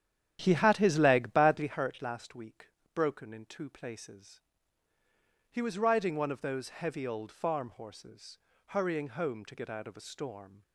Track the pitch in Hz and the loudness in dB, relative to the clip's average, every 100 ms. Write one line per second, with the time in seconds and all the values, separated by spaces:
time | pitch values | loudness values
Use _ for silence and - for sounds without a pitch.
0 | _ _ _ - 190 160 220 208 202 151 | _ _ _ -2 2 6 6 6 4 6
1 | 147 127 117 151 151 151 147 - 131 - | 8 6 4 6 6 6 -4 -4 -6 -6
2 | 123 117 - 123 110 _ - _ _ - | -10 -10 -14 -16 -16 _ -20 _ _ 0
3 | 156 135 117 110 110 - 143 - 131 110 | 0 -2 -16 -16 -16 -14 -14 -10 -12 -12
4 | - 101 101 - _ _ _ _ _ _ | -16 -20 -20 -20 _ _ _ _ _ _
5 | _ _ _ _ _ 240 233 185 226 226 | _ _ _ _ _ -6 -4 0 2 4
6 | 185 151 143 135 143 135 123 - 165 147 | 2 0 -2 -2 -4 -4 -8 -6 -6 -4
7 | 131 110 110 - 170 156 120 - 110 - | -6 -6 -10 -4 -2 -2 -6 -12 -16 -16
8 | 117 110 - - _ _ _ 202 185 160 | -20 -20 -20 -20 _ _ _ -2 -2 -2
9 | 143 120 165 110 104 - 123 110 107 104 | -6 -4 -4 -6 -12 -12 -10 -8 -10 -14
10 | - - 139 101 98 101 _ | -16 -10 -10 -10 -16 -20 _